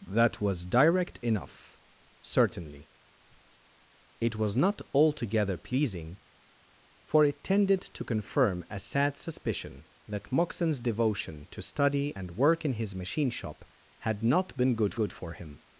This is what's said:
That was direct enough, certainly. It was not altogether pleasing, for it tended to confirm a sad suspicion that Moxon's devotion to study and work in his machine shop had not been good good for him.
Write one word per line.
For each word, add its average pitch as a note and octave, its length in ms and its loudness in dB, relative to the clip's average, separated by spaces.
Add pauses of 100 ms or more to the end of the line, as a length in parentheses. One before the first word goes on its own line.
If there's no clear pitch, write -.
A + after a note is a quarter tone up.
That A2 360 2
was F#2+ 240 0
direct D#3+ 540 2
enough, G#2+ 580 -4 (440)
certainly. D#2+ 680 -2 (1300)
It A2+ 160 0
was G#2+ 200 0
not F3+ 260 0 (120)
altogether G#2+ 640 2
pleasing, F#2+ 600 -4 (840)
for D3+ 240 4
it D3 180 -2
tended G3 380 2
to - 220 -12
confirm G#2+ 680 0
a G2 100 -6
sad C#3+ 380 0
suspicion E2+ 680 -6 (220)
that G#2 240 -6
Moxon's E3 480 0
devotion G#2+ 720 -2
to - 100 -8
study C#3+ 540 0
and F2+ 220 -8
work D#3 280 2
in C#3 80 0
his G#2 220 -4
machine B2 340 -2
shop - 360 -8 (340)
had G#2+ 240 -2
not D#3+ 340 2
been B2+ 180 2
good G#2 200 0
good G#2+ 200 -2
for E2+ 200 -8
him. D#2 300 -12 (180)